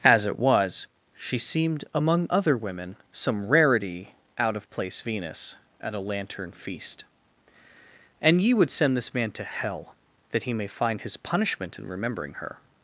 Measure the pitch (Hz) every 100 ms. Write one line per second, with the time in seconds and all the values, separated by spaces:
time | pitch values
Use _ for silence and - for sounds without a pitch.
0 | 135 117 104 - 131 113 98 - - _
1 | _ - - 120 - 160 160 151 - 151
2 | 156 170 170 190 180 123 107 90 90 95
3 | _ - - 104 101 156 151 117 101 87
4 | 101 _ _ - 117 107 - - 92 -
5 | 117 107 85 - - - _ _ 110 104
6 | 98 101 98 - 90 - - 92 - -
7 | - _ _ _ _ _ - - - -
8 | _ _ 156 175 214 233 156 - 143 127
9 | - 127 113 - 104 - 107 87 - -
10 | _ _ _ 117 127 113 101 - 117 110
11 | 110 - - 180 214 - 90 - 104 92
12 | 117 95 71 - - - _ _